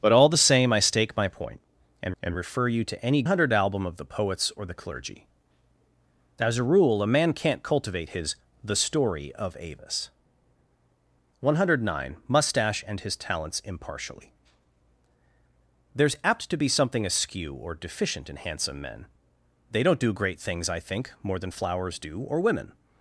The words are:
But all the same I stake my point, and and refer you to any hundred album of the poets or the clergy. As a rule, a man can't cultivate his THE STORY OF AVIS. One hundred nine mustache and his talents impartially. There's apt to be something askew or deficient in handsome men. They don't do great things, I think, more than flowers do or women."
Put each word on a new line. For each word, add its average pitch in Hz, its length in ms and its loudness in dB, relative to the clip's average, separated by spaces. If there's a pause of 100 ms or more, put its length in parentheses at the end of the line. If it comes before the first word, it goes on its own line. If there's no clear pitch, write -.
But 107 100 6
all 131 180 10
the 165 80 2
same 127 360 6
I 107 60 4
stake 110 360 2
my 101 120 2
point, 62 340 -8 (400)
and 92 200 -4
and 87 140 -4
refer 123 320 -2
you 117 180 0
to - 200 -10
any 135 200 2
hundred 165 280 2
album 98 340 2
of 85 120 -6
the 69 80 -10
poets 98 500 -2
or 104 80 -10
the 87 100 -10
clergy. - 540 -12 (1120)
As 113 180 0
a 123 60 0
rule, 131 380 6
a 107 100 2
man 156 220 4
can't - 280 -2
cultivate 92 480 -2
his 82 260 -6 (280)
THE 104 120 -4
STORY 87 580 -2
OF 95 240 -8
AVIS. - 520 -10 (1300)
One 147 160 2
hundred 165 280 4
nine 76 320 -4 (120)
mustache 127 600 2
and 104 120 -6
his - 160 -8
talents 80 480 -4
impartially. - 680 -12 (1600)
There's 143 300 2
apt 214 240 0
to 170 100 -2
be 143 100 0
something 120 380 2
askew 85 480 -4
or 82 200 -10
deficient 82 560 -6
in 73 60 -12
handsome 71 440 -6
men. 62 280 -12 (640)
They 120 120 2
don't 165 160 4
do 113 140 2
great 92 260 -2
things, 85 300 -4
I 85 100 -4
think, 101 320 -6 (100)
more 92 180 -2
than 90 120 -6
flowers 90 460 -4
do 82 220 -10
or 147 200 -4
women." 180 320 0 (280)